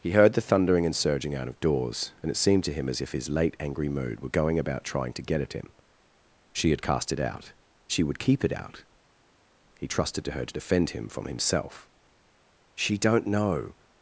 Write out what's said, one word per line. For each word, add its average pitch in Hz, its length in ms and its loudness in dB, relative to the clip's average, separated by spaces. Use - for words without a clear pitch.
He 87 100 -2
heard 107 220 8
the - 80 2
thundering 90 460 4
and 80 80 0
surging 73 400 0
out 65 120 -6
of 62 120 -12
doors, 65 520 0
and 80 80 -4
it - 60 -4
seemed 98 260 4
to 76 100 -4
him 69 160 -4
as 64 120 -4
if 67 100 -6
his 67 180 -6
late 78 300 0
angry 73 280 -4
mood 65 340 -4
were 65 100 -10
going 80 260 2
about 69 260 -4
trying 64 300 -4
to - 80 -10
get 78 200 -2
at - 120 -8
him. 50 160 -10
She - 200 2
had 69 100 2
cast 65 300 -2
it 71 80 -2
out; - 340 -6
she - 140 -2
would 71 160 0
keep - 260 2
it - 80 0
out; - 320 -10
he 71 80 -8
trusted - 380 -2
to 69 80 -4
her 64 140 -6
to - 80 -14
defend 87 380 2
him 55 180 -8
from - 180 -10
himself. - 600 -4
'She - 200 0
don't 113 300 2
know 101 480 0